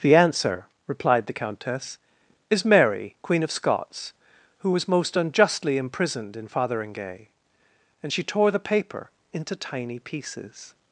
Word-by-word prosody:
"The 145 +1 +8
answer," 160 - +4 0.2
replied 120 -4 +2
the - - -6
Countess, 125 +5 -7 0.5
"is 215 -2 +2
Mary, 210 -3 +5
Queen 170 -3 +1
of 155 - -2
Scots, - - -2 0.5
who 195 - -1
was 180 0 0
most 180 0 +1
unjustly 165 -4 +3
imprisoned 130 - -4
in 110 -1 -11
Fotheringay," 110 -5 -5 0.7
and 150 - -5
she 180 - 0
tore 210 0 +3
the 205 - 0
paper 210 -2 -2 0.2
into 170 +3 -6
tiny 120 -6 -8
pieces. 145 +3 -11
145 Hz, 135 wpm, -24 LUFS, 120-180 Hz, 0.7 s, The